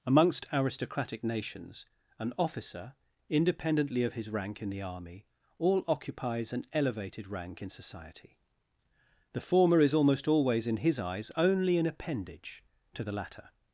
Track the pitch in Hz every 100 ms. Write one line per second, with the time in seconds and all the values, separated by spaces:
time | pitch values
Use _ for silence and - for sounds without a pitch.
0 | - 139 170 139 - 143 135 - 127 -
1 | 139 117 113 113 107 92 87 101 - _
2 | _ _ - - 165 - - 90 107 _
3 | _ _ _ 151 165 170 165 151 143 123
4 | 120 120 107 104 98 104 104 98 98 90
5 | 87 92 _ _ _ _ 165 190 - 147
6 | - - 127 117 113 123 - 156 139 107
7 | 98 - 98 98 87 85 95 - - 85
8 | 80 - - _ _ _ _ _ _ _
9 | _ _ _ 135 - 185 180 170 143 151
10 | 143 139 - 156 131 117 113 110 147 131
11 | 90 95 107 - 180 190 185 175 160 -
12 | - 127 92 87 - - _ _ _ -
13 | 104 101 87 - - _ _